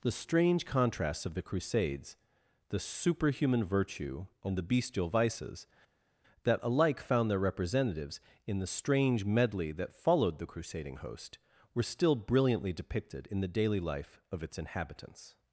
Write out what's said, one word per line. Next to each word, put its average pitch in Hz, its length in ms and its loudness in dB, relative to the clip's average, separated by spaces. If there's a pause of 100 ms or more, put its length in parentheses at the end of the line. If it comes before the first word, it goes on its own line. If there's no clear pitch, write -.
The 120 80 2
strange 175 540 2
contrasts 113 600 0
of 80 80 -6
the 90 80 -2
Crusades, 87 720 -2 (520)
the 101 100 -2
superhuman 139 840 0
virtue 87 640 -2 (200)
and 98 120 0
the 90 60 -2
bestial 98 460 0
vices, - 580 -2 (760)
that 117 180 2
alike 135 380 2
found 117 320 2
their 95 80 2
representatives 92 800 0 (260)
in 98 140 -2
the 95 80 -4
strange 131 580 2
medley 104 460 2
that 82 220 -6
followed 117 440 2
the 85 80 -6
crusading 78 520 -10
host, - 420 -12 (340)
were 120 100 0
still 160 340 2
brilliantly 117 580 2
depicted - 540 -8
in 98 160 -2
the 90 120 -2
daily 107 260 2
life 76 400 -6 (120)
of 85 100 -6
its - 160 -8
inhabitants. - 800 -10 (160)